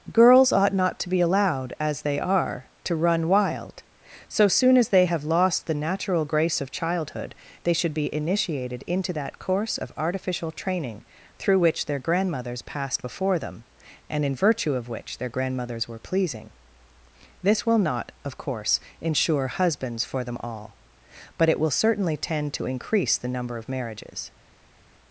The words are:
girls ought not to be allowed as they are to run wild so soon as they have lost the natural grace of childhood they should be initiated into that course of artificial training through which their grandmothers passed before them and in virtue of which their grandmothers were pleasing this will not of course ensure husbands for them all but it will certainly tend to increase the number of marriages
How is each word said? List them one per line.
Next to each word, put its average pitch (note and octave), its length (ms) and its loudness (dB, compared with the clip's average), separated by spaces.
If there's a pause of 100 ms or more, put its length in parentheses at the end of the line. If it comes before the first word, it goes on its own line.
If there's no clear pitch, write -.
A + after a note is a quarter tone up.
girls B3+ 420 8
ought G3 220 4
not F#3 260 0
to - 100 -6
be F3 120 2
allowed E3+ 580 2
as D3+ 220 -2
they C#3+ 180 -2
are C#3+ 500 -2 (140)
to F3 120 -2
run E3 320 2
wild E3 560 0 (440)
so G#3 200 4
soon B3+ 280 4
as B3 140 4
they F#3 160 6
have E3+ 200 0
lost E3+ 420 2
the D#3+ 80 -2
natural D#3+ 520 -2
grace D#3 340 0
of C3+ 120 -6
childhood E3 640 -4 (260)
they E3+ 120 2
should D#3+ 200 0
be D3 180 -2
initiated D3+ 760 -2
into F3+ 260 -2
that C#3+ 240 -6
course G3 400 -2
of B2 180 -6
artificial E3+ 540 -4
training D#3 540 -4 (340)
through F#3+ 220 2
which E3+ 260 2
their C#3+ 140 -2
grandmothers D3 640 -2
passed - 400 -6
before F#3 400 -2
them F#2+ 240 -8 (440)
and D3 160 -2
in C#3 120 0
virtue F#3 380 2
of A#2+ 140 -4
which - 300 -8
their B2 120 -4
grandmothers B2+ 580 -4
were A2+ 100 -10
pleasing F3+ 540 -4 (880)
this G#3 240 2
will A3+ 140 4
not C#3 320 0 (120)
of C#3 140 -6
course A2+ 400 -4 (220)
ensure D3+ 480 0
husbands C3 560 -2
for C3 200 -4
them A#2+ 180 -6
all A2 360 -10 (580)
but C3 120 4
it D#3+ 100 2
will D3+ 120 2
certainly F#3 460 2
tend D3+ 380 -2
to - 120 -4
increase C3 500 0
the B2+ 160 -4
number B2 240 -4
of A2+ 120 -8
marriages A#2+ 600 -8 (800)